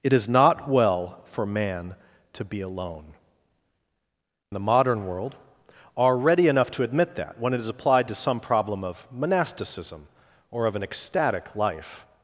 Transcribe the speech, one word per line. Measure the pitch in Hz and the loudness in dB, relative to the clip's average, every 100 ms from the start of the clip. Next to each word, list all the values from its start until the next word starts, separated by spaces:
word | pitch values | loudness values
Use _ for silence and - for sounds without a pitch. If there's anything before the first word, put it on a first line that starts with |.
It | 135 | 4
is | 127 107 | 2 4
not | 123 147 - 147 | 6 6 4 2
well | 131 110 90 90 - | 4 4 2 -4 -12
for | - - | -12 -6
man | 101 104 104 90 90 90 _ _ _ | -4 -2 -2 -4 -10 -16 _ _ _
to | - | -12
be | 101 104 | -10 -8
alone. | 92 92 90 80 78 78 _ _ _ _ _ _ _ _ _ _ _ _ _ | -8 -8 -10 -10 -18 -20 _ _ _ _ _ _ _ _ _ _ _ _ _
The | 101 | -6
modern | 101 123 131 113 98 | 2 2 4 0 -4
world, | 90 123 - _ _ _ - - - | -6 -8 -12 _ _ _ -20 -14 2
are | 127 127 | 2 4
ready | 143 175 170 | 4 4 4
enough | 135 123 | 4 0
to | - | -2
admit | 117 139 175 - | -2 0 -2 -4
that | 78 - | -10 -4
when | 120 | -4
it | 127 | -2
is | 113 | -4
applied | 113 139 127 120 | -2 2 2 2
to | |
some | 104 - 120 | -2 -2 -2
problem | - 113 104 98 | 0 0 0 -4
of | 92 87 - | -6 -10 -16
monasticism | 123 156 185 160 - - - 85 78 73 _ _ _ _ | -6 0 0 0 -4 -10 -8 -12 -16 -20 _ _ _ _
or | 120 113 | -2 -2
of | 101 | -2
an | |
ecstatic | 98 - - 185 143 95 - 104 | -6 -8 -4 0 0 -2 -8 -2
life. | 104 78 - - - _ | -2 -2 -14 -20 -20 _